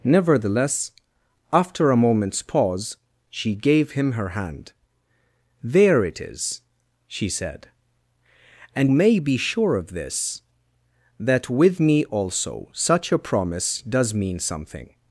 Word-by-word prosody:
Nevertheless, 135 Hz, -, +2 dB, 0.6 s
after 165 Hz, -3 st, +3 dB
a 125 Hz, -, +4 dB
moment's 110 Hz, -4 st, +2 dB
pause, 95 Hz, +5 st, -2 dB, 0.3 s
she 110 Hz, -2 st, -4 dB
gave 145 Hz, +7 st, +2 dB
him 140 Hz, -1 st, -1 dB
her 105 Hz, -5 st, -5 dB
hand. 90 Hz, -7 st, -9 dB, 0.9 s
"There 185 Hz, -, +5 dB
it -, -, -6 dB
is," -, -, -6 dB, 0.5 s
she 105 Hz, -, -5 dB
said; -, -, -6 dB, 1.1 s
"and 135 Hz, 0 st, +2 dB
may 195 Hz, +11 st, +5 dB
be 140 Hz, -7 st, 0 dB
sure 220 Hz, -, 0 dB
of 90 Hz, -4 st, -5 dB
this, -, -, -4 dB, 0.8 s
that 130 Hz, -1 st, 0 dB
with 175 Hz, +8 st, +4 dB
me 150 Hz, -1 st, +4 dB
also 100 Hz, -3 st, -4 dB
such -, -, +1 dB
a -, -, +4 dB
promise 90 Hz, -2 st, -2 dB
does 120 Hz, -1 st, -1 dB
mean 95 Hz, -4 st, -4 dB
something. 75 Hz, -6 st, -7 dB
125 Hz, 125 wpm, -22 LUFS, 100-150 Hz, 1.1 s, There